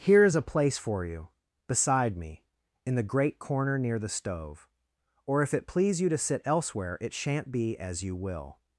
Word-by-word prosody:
Here 205 +2 +10
is 195 -5 +5
a 160 - +4
place 145 0 +1
for 100 -5 -3
you 85 -1 -10 0.4
beside 130 -4 +3
me, 80 -2 -13 0.4
in 130 - -1
the 120 - +2
great 135 +7 0
corner 135 -1 -1
near 120 -3 -1
the 110 0 -5
stove. 80 -7 -6 0.6
Or 140 +2 +2
if 145 - -1
it - - -1
please 185 0 +2
you 185 - +3
to 160 - +1
sit 140 -3 0
elsewhere 110 - -1
it 115 - -5
shan't 145 -2 -3
be 115 -2 -1
as 90 -1 -7
you 95 -1 -6
will." 90 -7 -9
125 Hz, 200 wpm, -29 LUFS, 95-145 Hz, 0.6 s, Here